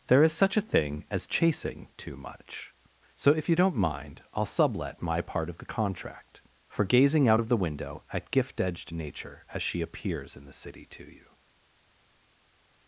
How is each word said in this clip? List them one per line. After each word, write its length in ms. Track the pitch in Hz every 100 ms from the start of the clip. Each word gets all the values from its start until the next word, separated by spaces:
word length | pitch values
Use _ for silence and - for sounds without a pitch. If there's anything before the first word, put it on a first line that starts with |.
| -
There 160 | 131
is 100 | 156
such 240 | - 190 -
a 40 |
thing 440 | - 85 73 76 -
as 180 | 95 -
chasing 600 | - 165 - - 55 - -
too 200 | - 69
much, 580 | 67 - - - - _ _ _ _
so 180 | - 143
if 160 | 156 165
you 80 | 165
don't 200 | 190 135
mind 460 | 85 69 71 - -
I'll 120 | - 107
sublet 560 | - 147 95 71 -
my 180 | 85 82
part 300 | - 87 80
of 80 | 85
the 80 | -
contract 760 | - 104 95 - - _ - _ _ _
for 160 | -
gazing 440 | 98 123 139 151 127
out 120 | 110
of 100 | 113
the 80 | 117
window 480 | 87 71 71 73 _
at 180 | 92 -
gift 300 | 131 123 -
edged 340 | 92 87 -
Nature 540 | 82 76 - 71 71 -
as 80 | 82
she 200 | - 87
appears 540 | 82 - 101 80 67 71
in 100 | 71
the 60 |
city 340 | - 85 73 -
to 180 | -
you. 320 | 71 64 - _ _ _ _ _ _ _ _ _ _ _ _ _ _ _